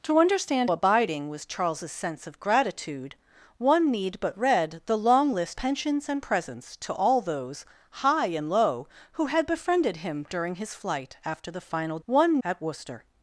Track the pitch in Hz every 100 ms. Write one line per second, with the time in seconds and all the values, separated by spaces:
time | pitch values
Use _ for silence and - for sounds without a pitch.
0 | - 311 339 392 - 262 240 165 190 220
1 | 220 151 147 151 - - 175 151 160 -
2 | 180 151 - - 202 233 240 - - 139
3 | 135 - _ _ - _ 247 330 320 226
4 | 190 180 175 190 254 214 160 165 - 220
5 | 220 254 294 202 170 - 254 277 302 294
6 | 294 285 - 190 151 120 - - - -
7 | 202 254 180 143 127 - - _ _ -
8 | 269 311 226 160 151 196 202 123 143 -
9 | - - 285 311 320 330 - 359 277 165
10 | 175 147 147 180 170 180 208 - 202 147
11 | 131 - 160 156 - 175 - 160 160 160
12 | 196 262 339 302 175 185 160 147 - 117
13 | _ _